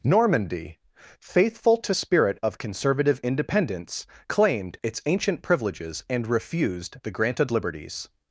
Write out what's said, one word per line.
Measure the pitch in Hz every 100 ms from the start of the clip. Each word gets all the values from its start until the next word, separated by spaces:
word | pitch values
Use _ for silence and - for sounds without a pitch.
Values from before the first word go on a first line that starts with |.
Normandy, | 123 202 233 135 92 85 82 - _ _ - -
faithful | - 180 220 - 233 226
to | -
spirit | 190 - 175 104 101
of | 110 -
conservative | 110 98 139 135 143 127
independence, | 123 135 - 208 143 90 87 - - - -
claimed | - 208 117 92 -
its | 113 -
ancient | 147 190 - 170
privileges | - 165 107 82 82 82 -
and | 123 113
refused | 117 - 165 123 90 87 -
the | 113
granted | 92 113 127 143
liberties. | 117 90 78 - - - _ _